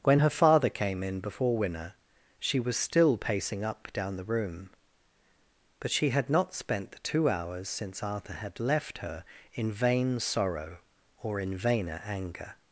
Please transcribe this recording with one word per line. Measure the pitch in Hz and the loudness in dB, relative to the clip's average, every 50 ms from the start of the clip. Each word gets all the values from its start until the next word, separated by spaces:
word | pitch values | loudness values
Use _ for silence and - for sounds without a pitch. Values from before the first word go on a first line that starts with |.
| - | 6
When | 139 139 143 | 6 6 6
her | 147 151 | 6 4
father | - - 175 156 160 151 131 104 | 4 6 8 8 8 8 6 2
came | - - 107 98 95 92 95 | 0 0 -2 -2 0 -2 -2
in | 95 95 95 | -2 -4 -4
before | 95 104 - - 131 123 120 | -6 -6 -4 0 0 0 2
winner, | 110 104 90 82 82 82 85 - _ _ _ _ _ _ _ _ _ | 2 0 0 0 -4 -8 -10 -12 _ _ _ _ _ _ _ _ _
she | - - - 131 | -6 0 0 0
was | 117 123 117 | 0 0 -2
still | - - - - 170 170 156 123 | -2 -4 2 4 6 6 6 6
pacing | 101 - - 107 98 - - 107 98 104 | 2 0 -2 -2 -2 -2 -4 -6 -4 -4
up | 110 107 _ _ - - | -4 -4 _ _ -8 -6
down | 107 95 98 98 | -4 -4 -4 -6
the | 92 95 | -6 -4
room. | 104 117 113 107 92 85 85 95 95 - _ _ _ _ _ _ _ _ _ _ _ _ _ _ _ _ _ _ _ _ _ | -2 -2 -2 -2 -2 -6 -10 -12 -16 -20 _ _ _ _ _ _ _ _ _ _ _ _ _ _ _ _ _ _ _ _ _
But | - 127 | -6 -2
she | - - 156 139 | 0 2 2 2
had | 117 139 123 - | 2 0 0 2
not | 143 170 185 - - | 0 0 0 0 -8
spent | - - - 117 98 98 - | -14 -4 -4 -4 -4 -4 -8
the | - - | -14 -12
two | - - - 156 160 135 | -8 -2 0 2 2 2
hours | 98 87 85 87 90 90 98 | 2 0 -4 -6 -6 -8 -8
since | - - - 110 95 92 - - | -8 -6 -6 -8 -8 -6 -6 -6
Arthur | 101 104 101 - - 80 | -4 -6 -6 -8 -10 -10
had | - 110 101 - - | -8 -8 -10 -6 -4
left | 117 127 151 151 - - - - | 0 0 0 0 0 -6 -12 -10
her | - 85 80 82 - - - - - - - | -8 -8 -8 -10 -12 -16 -20 -20 -20 -12 -6
in | - 113 110 | -4 -2 -2
vain | 104 104 123 123 123 127 127 131 127 120 | 0 2 4 4 4 4 2 0 0 -2
sorrow | - - - 113 101 92 85 78 78 80 87 - _ _ _ _ _ _ _ _ - | -2 -2 0 0 0 0 0 -4 -6 -8 -12 -16 _ _ _ _ _ _ _ _ -6
or | 110 104 98 | -4 -2 -2
in | 95 95 95 | -2 -2 -4
vainer | 92 101 120 120 113 92 85 80 85 - | 0 2 2 2 2 0 -2 -6 -6 -6
anger. | 104 101 95 95 87 82 - 82 - - _ _ _ | -6 -6 -4 -4 -6 -8 -10 -12 -14 -16 _ _ _